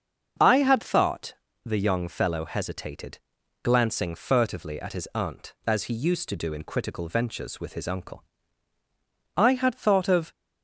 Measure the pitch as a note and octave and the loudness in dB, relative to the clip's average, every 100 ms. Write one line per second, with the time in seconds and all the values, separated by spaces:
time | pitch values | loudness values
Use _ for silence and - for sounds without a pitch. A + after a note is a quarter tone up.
0 | _ _ _ _ E3 C4 C4+ C4 - F3+ | _ _ _ _ 4 6 4 2 2 2
1 | F2+ - - - _ _ A2+ G#2+ G2+ F#2 | 2 -2 -12 -16 _ _ -2 0 2 0
2 | F2 - F#2 E2 D#2+ G#2 F#2 E2 D#2 D2 | -2 -2 0 0 -4 -4 -4 -8 -10 -10
3 | C2+ - _ _ _ _ A#2+ B2 A2+ - | -14 -16 _ _ _ _ 2 4 4 0
4 | F2+ E2 - B2+ A2+ F2+ - D2+ - F#2 | -2 -4 0 2 2 -2 -8 -8 -6 -8
5 | - A2 F#2 C#2+ - _ - G#2+ - A#2 | -6 -4 -4 -6 -18 _ -2 -2 -2 -2
6 | D#3 F3+ - F2+ E2 D2+ - - - - | 0 0 -2 -4 -4 -4 -4 -4 -4 -6
7 | E2+ A#2 A#2+ - - - E2+ - E2+ F#2 | -2 -2 -2 -6 -8 -6 -6 -6 -4 -6
8 | - - _ _ _ _ _ _ _ _ | -6 -16 _ _ _ _ _ _ _ _
9 | _ _ _ - A3+ B3+ B3+ - - G3 | _ _ _ 2 2 4 0 2 2 4
10 | F#3 F3+ D#3+ _ _ _ | 4 2 2 _ _ _